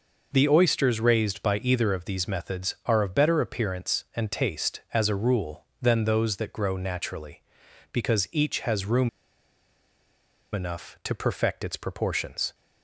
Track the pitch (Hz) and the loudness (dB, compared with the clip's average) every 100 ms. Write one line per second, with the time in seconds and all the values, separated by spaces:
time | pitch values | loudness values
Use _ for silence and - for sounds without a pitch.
0 | _ _ _ 131 143 156 180 - 135 110 | _ _ _ 2 6 6 4 2 0 4
1 | 117 117 107 - 104 101 127 123 110 92 | 4 4 2 0 0 0 2 2 2 0
2 | 90 95 95 92 - 92 92 - - 110 | -2 -4 -2 -4 -4 -6 -6 -6 0 2
3 | 101 92 151 165 120 - 104 92 - - | 2 2 2 2 -2 -2 -2 -2 -4 -6
4 | - - 110 - 117 80 - - _ 117 | -6 -6 -4 -2 -2 -2 -6 -6 _ 0
5 | 107 98 117 123 78 - _ _ 120 117 | 0 0 2 2 -2 -8 _ _ 2 2
6 | 107 110 113 101 104 - 101 95 95 90 | 2 2 0 -2 -6 -2 -2 0 -2 -4
7 | - 85 76 - _ _ - - - 123 | -6 -8 -10 -14 _ _ -20 -20 -6 -2
8 | - 110 - 156 147 - - 107 95 123 | 0 0 0 -2 0 -2 -2 -2 0 2
9 | 123 _ _ _ _ _ _ _ _ _ | 0 _ _ _ _ _ _ _ _ _
10 | _ _ _ _ _ 101 90 87 - - | _ _ _ _ _ -4 -4 -6 -10 -14
11 | - 117 120 - 107 - 92 - 95 - | -6 -2 -2 0 -2 0 -8 -6 -8 -2
12 | 101 87 78 - - _ _ _ | -2 -2 -6 -6 -8 _ _ _